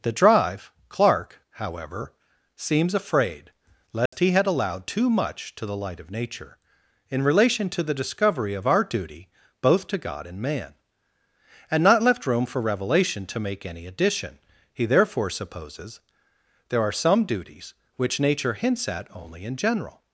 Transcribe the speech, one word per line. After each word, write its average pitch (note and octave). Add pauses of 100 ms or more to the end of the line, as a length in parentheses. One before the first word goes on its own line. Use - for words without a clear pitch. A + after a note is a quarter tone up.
The A#2
Drive C#3+ (180)
(Clark) C3 (140)
however, F2 (440)
seems E3
afraid, A2 (420)
lest A#2
he F3+
had F#3+
allowed G2+
too A#3+
much C#3
to A2
the G2+
light F#2
of D#2
nature, A2 (520)
in C3+
relation G3
to F3+
the D3+
discovery C3+
of G2
our E3
duty E2+ (320)
both F3+
to F#3+
God D2+
and F2+
man; A2 (960)
and D#3+
not G#3
left A#3+
room B2
for C3
revelation G#2+
to -
make G2+
any E2+
addition; F#2 (340)
he A#2
therefore C3
supposes, F2 (720)
'there A#2+
are G#2
some G3+
duties, F2+ (220)
which B2+
nature C#3
hints A#3
at F2+
only E2+
in B2+
general.' G3+ (120)